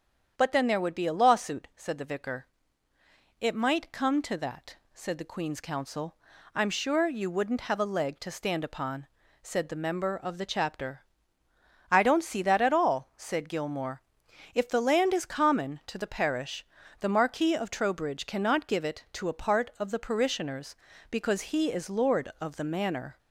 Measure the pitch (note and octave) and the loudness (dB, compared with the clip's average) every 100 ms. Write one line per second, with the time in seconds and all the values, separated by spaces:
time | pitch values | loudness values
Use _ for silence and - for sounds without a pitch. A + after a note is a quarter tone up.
0 | _ _ _ - B3+ C#4 B3 G3+ F3 E3+ | _ _ _ 0 2 4 4 2 0 0
1 | E3+ E3 B3 A#3 - C#3 - _ - D#3 | -2 6 6 6 2 -8 -8 _ -8 -6
2 | C#3+ C#3+ - B2+ - _ _ _ _ _ | -6 -6 -6 -8 -10 _ _ _ _ _
3 | _ _ _ _ A3+ A3 A#3+ E4 - - | _ _ _ _ -2 2 2 2 -2 -2
4 | C4+ C#4+ - F3 C#3+ - - - _ - | 2 2 0 -4 -4 -8 -18 -20 _ -10
5 | - D#3+ E3 - D#3+ D3 - C#3+ C3+ D3 | -6 -6 -6 -6 -4 -6 -6 -6 -4 -6
6 | D#3+ _ _ - - - G#3 - C#4 D4+ | -8 _ _ -20 -8 -2 -2 0 0 2
7 | E4+ A#3+ F#3+ F3 G#3 B3 - G3+ G#3 F#3+ | 2 0 -2 -2 -2 -2 -2 -2 0 0
8 | C#3+ - F#3 - G3+ E3 D3+ - C3 C3+ | -2 -4 -12 -6 -2 -2 -4 -6 -6 -6
9 | C#3+ _ _ _ - F#3 D#3+ D#3 D#3+ F3+ | -12 _ _ _ -4 -4 -2 -4 -2 -2
10 | F#3+ G3 F3+ F3 G3 G3+ D#3 - C3 C3+ | -2 -4 -6 -8 -6 -2 -2 -2 -10 -10
11 | _ _ _ _ _ _ _ _ _ F#3 | _ _ _ _ _ _ _ _ _ 6
12 | G#3+ E4 - G3+ F#3 G3 B3 D#4 D#4+ C3 | 8 4 2 0 4 6 6 4 4 2
13 | - _ - E3+ D3+ D#3+ D3 C#3+ C3 C3 | -4 _ -4 -4 -2 -4 -2 -4 -6 -8
14 | _ _ _ - - A#3 A#3 A#3 A#3+ D#4 | _ _ _ -20 -4 -2 2 2 4 4
15 | F#4+ F#4 - - D4+ C4 C3+ D3+ - F#3+ | 4 2 -2 2 4 4 -2 -8 -12 -10
16 | G3 - D#3+ B2+ D3 - - - - - | -8 0 0 0 -6 -10 -14 -20 -20 -4
17 | G3 G#3 B3 - D#4+ D#4+ A3+ - G#3 F3+ | 2 4 2 2 0 2 -4 -2 -2 0
18 | D#3 C#3 - G3 G#3 D4 - F#3+ D3+ - | -4 -4 -6 -2 0 0 0 -2 -2 -8
19 | - - F3+ - - G#3+ A#3+ _ G3+ A3+ | -14 -6 -6 -4 0 2 0 _ -6 -6
20 | - A3 C4 - D3+ C3+ D3 - - - | -4 0 0 -2 -6 -8 -12 -18 -20 -20
21 | - A3+ A3+ G3 - D#4 D#4 F3 E3 G3+ | -8 -4 0 -2 0 0 0 -2 -4 0
22 | C4 G#3 C3+ - D#3+ D3 D3+ E3+ G3 C#3+ | 2 2 -2 -8 -10 -6 -4 -2 -2 -4
23 | B2+ - _ | -8 -16 _